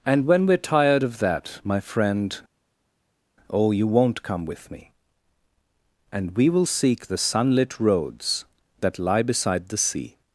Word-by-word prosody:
And 135 0 +2
when 180 +4 +4
we're 185 -1 +5
tired 145 -5 +3
of 120 -3 -4
that, - - -3
my 100 0 -2
friend, 100 -2 -2 1.1
oh, 105 +1 +1
you 105 +1 +1
won't 120 +1 +2
come 90 -5 -6
with - - -12
me; - - -17 1.2
And 95 0 -7
we 125 - +5
will 180 +1 +2
seek 130 -7 0
the 95 - -5
sunlit 130 +6 +1
roads 105 - -1 0.4
that - - -2
lie 95 +5 +1
beside 95 -7 -1
the 105 - -7
sea. 100 - -1
110 Hz, 150 wpm, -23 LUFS, 100-135 Hz, 1.2 s, we're